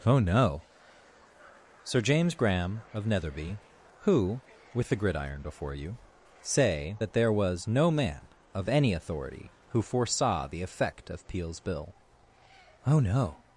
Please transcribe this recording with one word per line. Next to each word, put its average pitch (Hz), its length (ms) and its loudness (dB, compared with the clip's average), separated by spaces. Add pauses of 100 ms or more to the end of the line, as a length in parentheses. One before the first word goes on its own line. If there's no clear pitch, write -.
Oh, 135 140 6
no? 92 420 4 (1200)
Sir - 180 0
James 156 320 2
Graham 98 480 0 (120)
of 107 120 -6
Netherby, 82 520 -2 (440)
who, 123 400 2 (320)
with 117 160 -2
the - 60 2
gridiron 76 460 -2
before 71 340 -8
you, 80 220 -8 (440)
say, 92 580 0
that 107 160 -4
there 117 180 4
was 92 340 0
"no 139 240 2
man, 120 300 -2 (340)
of 95 140 -4
any 131 240 2
authority, 78 580 -6 (200)
who 113 120 2
foresaw 113 640 -2
the 82 160 -8
effect - 480 -6
of 85 160 -10
Peel's 85 320 -6
Bill;" 80 360 -8 (920)
oh, 151 140 4
no! 110 380 0 (180)